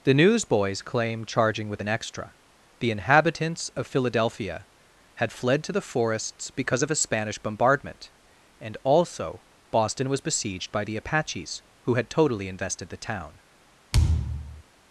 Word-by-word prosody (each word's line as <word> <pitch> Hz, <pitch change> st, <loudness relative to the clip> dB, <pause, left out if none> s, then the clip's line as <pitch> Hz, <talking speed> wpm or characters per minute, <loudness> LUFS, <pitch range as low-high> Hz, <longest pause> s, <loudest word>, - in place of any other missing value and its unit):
The 135 Hz, -, +6 dB
newsboys 145 Hz, -, +5 dB
claim 115 Hz, -3 st, -2 dB
charging 110 Hz, -1 st, +1 dB
with 105 Hz, +1 st, -6 dB
an 105 Hz, -, -4 dB
extra. 115 Hz, +2 st, -4 dB, 0.5 s
The 120 Hz, -, +1 dB
inhabitants 155 Hz, +8 st, +4 dB
of -, -, -4 dB
Philadelphia 120 Hz, -5 st, -1 dB, 0.5 s
had -, -, -1 dB
fled 130 Hz, +4 st, +1 dB
to 190 Hz, -, -5 dB
the 200 Hz, -, +1 dB
forests 115 Hz, -, -2 dB
because 130 Hz, +1 st, 0 dB
of 150 Hz, -, +1 dB
a 155 Hz, -, +1 dB
Spanish 105 Hz, -7 st, +1 dB
bombardment 105 Hz, 0 st, +1 dB, 0.5 s
and 110 Hz, -1 st, -10 dB
also 160 Hz, +6 st, +2 dB, 0.3 s
Boston 115 Hz, +4 st, +1 dB
was 135 Hz, 0 st, 0 dB
besieged 110 Hz, -, -2 dB
by 105 Hz, -1 st, -2 dB
the 110 Hz, +1 st, -6 dB
Apaches 110 Hz, -, -3 dB, 0.2 s
who 125 Hz, -, +1 dB
had 125 Hz, -, 0 dB
totally 120 Hz, -12 st, +2 dB
invested 95 Hz, 0 st, -6 dB
the -, -, -12 dB
town. -, -, -9 dB
120 Hz, 140 wpm, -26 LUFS, 110-150 Hz, 0.5 s, The